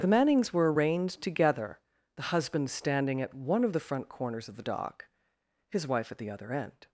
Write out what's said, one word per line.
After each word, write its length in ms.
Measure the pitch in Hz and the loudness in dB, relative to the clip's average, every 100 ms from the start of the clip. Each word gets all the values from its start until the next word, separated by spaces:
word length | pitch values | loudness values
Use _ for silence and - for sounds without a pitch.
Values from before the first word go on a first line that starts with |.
The 60 | 180 | 6
Mannings 440 | 220 285 277 226 | 6 6 4 4
were 220 | 175 165 | 2 4
arraigned 380 | 151 151 170 180 | 4 2 2 -2
together; 720 | - 196 165 156 135 107 - _ _ _ - | -4 -6 2 2 2 -6 -10 _ _ _ -10
the 60 | |
husband 480 | - 175 143 156 135 | -2 -2 0 -2 -2
standing 500 | - 147 139 135 131 | -2 -2 0 0 -2
at 120 | 131 | -4
one 320 | 135 131 214 240 | -6 0 2 2
of 80 | |
the 80 | 165 | 0
front 260 | - 135 - | -4 -6 -6
corners 400 | - 123 113 110 | -6 -6 -6 -10
of 80 | 107 | -10
the 80 | |
dock, 460 | 117 101 - - - _ _ _ _ _ _ | -6 -4 -4 -8 -20 _ _ _ _ _ _
his 180 | 196 147 | -6 0
wife 220 | 123 110 | -2 -2
at 80 | - | -8
the 120 | 104 | -8
other 240 | 101 104 | -8 -6
end. 340 | 139 107 _ - | -6 -6 _ -20